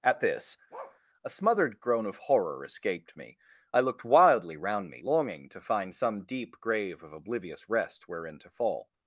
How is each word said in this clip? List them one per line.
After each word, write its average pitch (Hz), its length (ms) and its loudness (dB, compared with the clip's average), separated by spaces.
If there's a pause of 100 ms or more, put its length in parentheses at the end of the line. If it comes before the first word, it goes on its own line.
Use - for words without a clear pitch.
At 127 160 2
this, - 380 -2 (680)
a 131 60 -8
smothered 190 500 2
groan 117 260 2
of 95 120 -6
horror 82 480 2
escaped 87 500 -4
me, 64 220 -16 (340)
I 123 80 4
looked 127 240 -2
wildly 120 540 6
round 98 320 -4
me, 62 120 -18
longing 104 480 -2
to 90 120 -14
find 98 320 -4
some 107 320 -2
deep 127 360 -8
grave 104 440 -4
of 78 100 -16
oblivious 82 560 -8
rest 107 400 -2
wherein 82 320 -10
to - 100 -20
fall. 92 400 -4 (160)